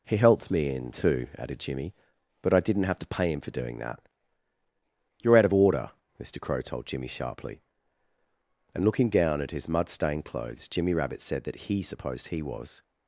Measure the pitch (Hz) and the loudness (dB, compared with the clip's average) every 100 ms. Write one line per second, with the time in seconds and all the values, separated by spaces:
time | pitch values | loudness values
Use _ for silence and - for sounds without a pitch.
0 | - 107 117 110 - 87 71 65 62 - | -2 6 6 6 2 0 0 -4 -6 0
1 | 87 65 62 - 64 67 - 65 80 _ | 2 2 -4 -10 -10 -8 -6 -6 -6 _
2 | _ _ _ _ 95 92 101 101 92 90 | _ _ _ _ 4 4 4 0 0 -2
3 | - - 87 73 - - 60 58 58 - | -6 -2 0 -2 -6 -6 -6 -6 -8 -10
4 | _ _ _ _ _ _ _ _ _ _ | _ _ _ _ _ _ _ _ _ _
5 | _ _ 117 117 101 98 98 73 53 _ | _ _ 6 6 8 6 6 4 -4 _
6 | _ - - - - 67 - 62 - 65 | _ -14 -12 -10 -4 -4 -4 -8 -6 -8
7 | 64 - 62 - 58 55 _ _ _ _ | -8 -6 -8 -8 -12 -14 _ _ _ _
8 | _ _ _ _ _ _ _ - 101 - | _ _ _ _ _ _ _ 2 2 4
9 | 120 95 82 73 71 78 - 82 85 - | 2 4 2 0 -4 -6 -2 -2 0 -2
10 | 80 76 - 64 58 58 - - 87 85 | -2 -2 -6 -8 -8 -12 -6 -2 0 0
11 | 67 - - 69 - - - 101 90 - | -2 -6 -6 -6 -6 -10 -4 -4 -4 -8
12 | 69 62 - 82 73 57 58 - _ _ | -8 -8 -6 -6 -6 -10 -12 -16 _ _